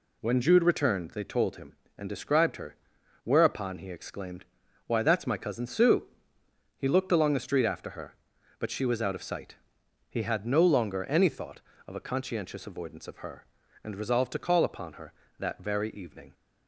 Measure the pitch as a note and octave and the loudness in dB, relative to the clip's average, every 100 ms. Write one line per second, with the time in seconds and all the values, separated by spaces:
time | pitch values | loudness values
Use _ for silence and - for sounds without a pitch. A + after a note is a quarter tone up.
0 | _ _ A2+ B2 C3 F3+ E3+ D#3+ C3+ G2 | _ _ 0 2 6 6 6 2 2 2
1 | E2 G#2 G2 B2+ G#2 - D2 _ _ - | -2 -6 -2 0 0 -2 -16 _ _ -10
2 | G2 G2+ - D3+ E3 - D#2 - _ _ | -8 -8 2 4 4 0 -12 -14 _ _
3 | _ _ - C#3+ E3 - G2 F2 F#2+ F2 | _ _ 2 4 4 2 -6 -6 -10 -10
4 | - G#2+ F#2 F2+ - _ _ _ - A2+ | -10 -8 -8 -10 -14 _ _ _ -2 0
5 | A2+ F3 C3 G#2 G#2+ G2+ A#2+ - B3 C3+ | 4 2 0 -4 -4 -6 -6 4 6 4
6 | - _ _ _ _ _ _ _ C3+ E3+ | 0 _ _ _ _ _ _ _ 2 2
7 | F#3 E3+ D3+ C#3 - C#3 A2 F2 - F2 | 4 2 4 2 2 2 2 -2 -8 -10
8 | D2+ _ _ _ _ _ A2+ - C3 A2+ | -12 _ _ _ _ _ -6 -2 0 0
9 | G#2 F#2 - D#2+ C2+ - _ _ _ _ | -2 -4 -6 -8 -8 -20 _ _ _ _
10 | _ A#2+ G#2+ A2 G#2+ C#3+ F3+ C#3 G#2+ F#2 | _ -4 -2 -2 0 2 4 4 0 -4
11 | - D#3 F#3 - D2+ - _ _ - F#2+ | 0 2 2 0 -10 -12 _ _ -10 -10
12 | - C3 - A2+ F#2 G2 - F2+ E2+ D#2 | -4 -6 -4 -6 -6 -10 -10 -8 -10 -10
13 | - - E2+ C#2+ _ _ _ _ G#2+ G2 | -14 -10 -12 -12 _ _ _ _ -10 -6
14 | G#2 B2 C3 D#3 - F3 C#3+ - E2+ - | 0 0 0 -4 0 2 2 -2 -12 -12
15 | D#2 _ _ _ F#2+ - F#2+ G#2 A2 G#2 | -16 _ _ _ -6 -4 -4 -2 -2 -8
16 | F2 - C#2 _ _ _ | -14 -14 -20 _ _ _